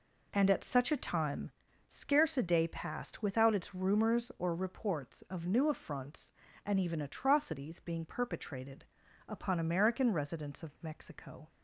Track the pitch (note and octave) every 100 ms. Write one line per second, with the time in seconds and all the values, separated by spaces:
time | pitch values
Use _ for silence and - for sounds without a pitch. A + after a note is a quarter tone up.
0 | _ _ _ G3+ G3 G3 - B3 A#3+ D4
1 | - E3 D3+ C#3+ D3 _ _ _ _ -
2 | - C#4+ D#4 - F3 E3+ E3 - E3 D3+
3 | C#3+ - G3+ A3+ A3+ G#3 - F#3 F#3 G#3
4 | A3 A#3 A#3 - F3+ E3+ F#3 - G#3 D#3
5 | C3 - - F#3 E3+ A3 D4+ - - C#3
6 | C3+ - - _ - - - G3 F3 D#3+
7 | C#3+ - C4+ D4 - C#3+ C#3+ E3 - E3
8 | D#3+ - A#3+ E3+ - C3 C3 C3 - _
9 | _ - - G#3+ - E3+ E3 F3 G#3+ A#3+
10 | B3 F3 C#3+ D#3+ D3 - D#3 _ D#3+ D3+
11 | - - - - D3+ _